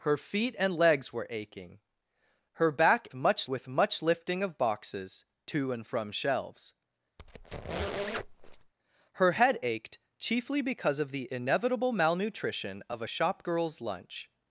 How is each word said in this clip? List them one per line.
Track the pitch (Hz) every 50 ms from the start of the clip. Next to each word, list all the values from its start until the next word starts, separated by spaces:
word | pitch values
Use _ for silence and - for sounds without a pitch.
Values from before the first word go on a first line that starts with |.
Her | - 151 147
feet | 143 - - - 202 226 254 -
and | - 190 196 180
legs | 151 170 165 156 139 - - -
were | 117 101 -
aching, | 120 110 107 _ - 98 90 87 95 104 _ _ _ _ _ _ _ _ _ _ _ _ _ _ _
her | - 165 160
back | 143 - 160 175 220 233 - -
much | - 127 139 180 208 - - -
with | 131 123 -
much | 131 127 151 196 202 - -
lifting | 160 160 170 165 _ - 180 185
of | 196 190 156 _
boxes | 131 113 107 - - - - 98 95 95 - - - _ _ _ _
to | - - 156 135 131
and | 123 117 110
from | - - 117 107 104
shelves, | 101 - - 139 131 113 95 92 - - - - _ _ _ _ _ _ _ _ _ - - - - - - - - - - - - - - - - 294 302 311 330 - - - - _ - - - - - _ _ _ _ _ _ _ _ _ _
her | - 190 180
head | 160 - 240 269 175 -
ached | - 123 113 110 - - - _ _ _ _ _
chiefly | - - 226 247 - - 269 294
because | 247 262 247 - - 160 143 143
of | 151 135
the | 135 139 123 -
inevitable | 135 123 123 127 151 185 214 247 254 220 254 254
malnutrition | 240 190 160 160 175 180 202 220 - - - 117 - - - 101 95 101 - -
of | 120 110
a | 113
shop | 107 - - 170 175 196 _
girl's | - 175 170 170 170 160 151 -
lunch. | 117 107 95 87 - _ - - - _ _ _ _ _